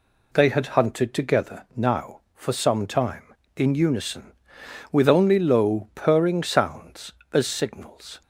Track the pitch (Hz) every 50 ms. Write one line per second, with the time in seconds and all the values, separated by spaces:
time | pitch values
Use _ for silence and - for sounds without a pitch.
0 | _ _ _ _ _ _ _ - 147 139 - 147 131 - - 135 120 113 - -
1 | 127 117 - - 139 127 139 110 101 - - - - _ _ - 110 127 113 82
2 | - - - - _ _ _ _ - - 123 - - 139 110 110 101 95 - 139
3 | 127 104 - - _ _ - _ _ _ _ - 135 135 139 143 165 160 135 101
4 | - - - - - - _ _ _ _ - - - - - - - - - 147
5 | 131 139 143 175 196 190 196 196 180 151 127 113 107 104 107 107 101 _ _ -
6 | - 160 156 160 170 175 175 175 160 - - 139 107 82 76 - - - _ -
7 | - - _ _ _ _ - 151 127 - - - 151 - - - 85 - - _
8 | - - - - _